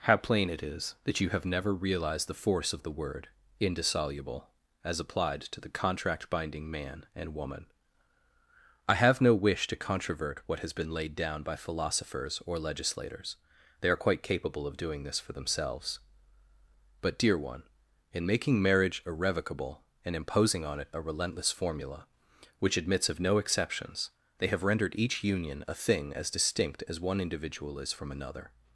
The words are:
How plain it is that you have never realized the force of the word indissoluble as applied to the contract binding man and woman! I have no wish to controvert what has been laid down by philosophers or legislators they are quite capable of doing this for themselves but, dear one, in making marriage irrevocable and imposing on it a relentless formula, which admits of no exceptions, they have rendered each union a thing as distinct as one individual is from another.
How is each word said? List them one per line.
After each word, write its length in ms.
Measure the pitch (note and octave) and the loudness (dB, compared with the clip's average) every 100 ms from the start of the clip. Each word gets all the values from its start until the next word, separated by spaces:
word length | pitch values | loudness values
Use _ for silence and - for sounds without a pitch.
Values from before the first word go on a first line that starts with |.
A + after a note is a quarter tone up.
How 120 | - G#2+ | 6 6
plain 320 | - A2 F2+ | 6 2 2
it 140 | E2 | 0
is 320 | D2+ D2+ - - | -6 -6 -8 -4
that 180 | - - | -2 2
you 80 | F#2 | 2
have 160 | F#2 | 2
never 300 | F2+ F2+ G2+ | 0 0 0
realized 520 | F#2+ F#2+ F#2 D#2 D#2+ - | 0 2 2 0 -2 -4
the 120 | - | -2
force 340 | - F2+ - | 2 2 0
of 80 | D2 | -4
the 80 | - | -6
word 380 | D2+ C#2+ C#2+ - _ _ _ | -6 -6 -6 -12 _ _ _
indissoluble 880 | G2 E2+ D#2+ - D2 C#2+ C2+ A#1+ - _ _ _ | 0 2 0 0 -2 -4 -8 -10 -10 _ _ _
as 160 | F2 E2 | -4 -4
applied 420 | D#2+ - D#2+ C#2+ | -2 0 0 -2
to 200 | - - | -8 -12
the 80 | - | -10
contract 580 | - F#2+ F2+ F#2 D#2+ - | -2 0 0 -2 -2 -2
binding 440 | E2 D#2 D2+ D#2 | -2 -2 -6 -6
man 340 | D#2 C2+ E2+ - | -6 -6 -10 -14
and 200 | - E2 | -10 -8
woman! 320 | D2+ C#2 C#2 - _ _ _ _ _ _ _ _ - - _ - | -6 -6 -8 -12 _ _ _ _ _ _ _ _ -20 -20 _ 2
I 60 | |
have 260 | G2+ A#2+ C3 | 6 6 8
no 140 | B2 | 8
wish 320 | A2 G2+ F2 - | 8 6 4 -2
to 80 | |
controvert 640 | - - F#2+ - D#2 D2+ C#2 - | -4 -2 -2 -2 -2 -4 -6 -4
what 140 | E2 | -4
has 120 | D#2+ | -4
been 160 | - D#2+ | -4 -4
laid 260 | D#2+ D#2+ | -2 -4
down 280 | D2+ D#2+ D2+ | -2 -2 -2
by 120 | D2 | -4
philosophers 840 | D#2+ - E2 D2+ - - B1+ C#2 - - | -6 -4 -2 0 -2 -2 -6 -4 -6 -4
or 100 | E2 | -4
legislators 760 | D#2 D2 D#2+ - - - - - _ _ - _ | -2 -2 -4 -4 -8 -10 -12 -12 _ _ -20 _
they 80 | F2 | 2
are 160 | F2+ | 4
quite 180 | - F#2 | 4 2
capable 420 | - F#2 D#2+ D2 | 0 0 0 -4
of 100 | C#2+ | -6
doing 280 | C#2 E2 D2 | -4 -6 -4
this 160 | C#2+ - | -4 -6
for 140 | - | -6
themselves 680 | - - - C#2+ B1 - - - - _ - - _ - _ _ _ | -8 -4 -2 -2 -4 -8 -10 -14 -20 _ -20 -20 _ -20 _ _ _
but, 180 | F#2 - | -4 2
dear 180 | A#2 F2 | 4 4
one, 240 | C2+ B1+ - _ _ _ _ | 0 -10 -16 _ _ _ _
in 140 | F2 | -4
making 340 | F2 A2+ - A#2 | 0 2 4 4
marriage 440 | F#2+ F#2+ F#2 - | 6 6 4 0
irrevocable 760 | - E2 F#2+ E2+ - C#2 C2+ D2 _ _ | -6 0 0 0 -4 -6 -6 -8 _ _
and 120 | F2 | -6
imposing 500 | E2 D2 G#2 G#2+ F#2 | -4 0 4 4 2
on 140 | D2+ C#2+ | -2 -6
it 80 | C#2 | -6
a 80 | E2 | -6
relentless 500 | D#2+ D#2 F2 E2 - | -6 -4 -4 -2 -4
formula, 560 | - F2+ D2+ C#2 C#2 - _ _ _ - _ | 0 -2 -2 -8 -10 -16 _ _ _ -20 _
which 200 | F#2+ - | 2 2
admits 300 | D#2+ F#2+ - | 2 2 2
of 120 | D#2 | 2
no 180 | F2+ G#2 | 4 4
exceptions, 720 | G2+ - F2 - - - - _ _ _ | 4 0 0 -4 -6 -8 -8 _ _ _
they 80 | F#2 | 0
have 160 | F2 | 2
rendered 320 | F#2+ G#2+ F#2+ - | 4 4 2 2
each 260 | A#2 - | 0 2
union 400 | G2+ F#2+ D#2+ C#2 - | 2 0 -2 -6 -8
a 80 | |
thing 360 | - - F#2 C#2+ | -4 2 2 0
as 160 | - - | -6 -4
distinct 520 | - - - E2 - - | 0 0 2 0 -2 -8
as 120 | E2 | -4
one 220 | F2+ F#2+ | 0 0
individual 560 | F2 D#2+ D#2 - D2 C#2+ | 0 -4 -6 -6 -8 -6
is 160 | C2+ | -6
from 180 | - C#2+ | -6 -8
another. 380 | C#2 C2+ - - _ _ | -6 -8 -10 -14 _ _